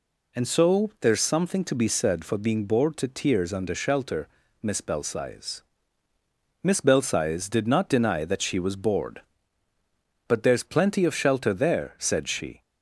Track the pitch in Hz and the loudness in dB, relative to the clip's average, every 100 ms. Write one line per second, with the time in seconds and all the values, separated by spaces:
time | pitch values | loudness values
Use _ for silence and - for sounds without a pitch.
0 | _ _ _ 123 120 - 170 196 214 _ | _ _ _ -6 0 4 4 4 0 _
1 | 120 107 - 156 175 190 175 135 110 - | 2 4 2 0 0 -2 -2 0 0 2
2 | 110 85 - 104 110 110 101 110 156 151 | 0 0 -2 -2 0 -2 0 2 0 -2
3 | 131 - 151 110 87 98 90 85 - 143 | -8 -2 0 0 0 -4 -4 -4 -2 -2
4 | 123 80 - _ _ _ 107 98 - 78 | -2 -6 -6 _ _ _ -4 -4 -4 -6
5 | 71 82 67 52 - - _ _ _ _ | -4 -8 -10 -12 -12 -12 _ _ _ _
6 | _ _ _ _ _ _ 180 196 - 135 | _ _ _ _ _ _ -2 2 4 4
7 | - 87 78 82 98 113 110 151 196 131 | 2 0 0 -4 -2 -2 2 0 2 2
8 | 113 82 85 98 - 95 92 98 107 95 | 2 0 -2 -4 -2 -2 -4 -2 0 0
9 | 60 57 _ _ _ _ _ _ _ _ | -4 -12 _ _ _ _ _ _ _ _
10 | _ _ _ 113 127 120 - 147 196 196 | _ _ _ 2 4 2 2 0 2 2
11 | 170 - 143 131 120 92 151 110 71 - | 0 2 0 2 0 0 0 0 -4 -6
12 | - 87 69 - 67 - _ _ | -2 -2 -2 -8 -8 -14 _ _